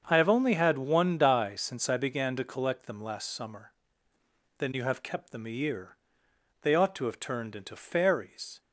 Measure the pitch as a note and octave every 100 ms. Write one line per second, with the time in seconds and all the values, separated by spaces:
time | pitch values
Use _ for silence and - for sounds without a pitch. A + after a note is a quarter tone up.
0 | - E3 D#3+ A#3 C4 E3+ E3+ C#3+ C3 D#3+
1 | F3+ E3 D3+ B2 G2+ G2+ - B2 - B2+
2 | C3+ C3+ C3 C3 B2+ C3 C3 B2+ - G#2
3 | A2 G#2 - - A2 G#2 - _ _ _
4 | _ _ _ _ _ _ C#3 C3 A#2 B2
5 | - F3+ _ A#2 A2+ A#2+ D3 G#2+ F#2 _
6 | _ _ _ _ _ _ D3 D#3 F#3+ -
7 | B2 - - A#2+ A2+ G#2 F#2+ A2 - E3+
8 | F#3+ D3+ F#2 - - - _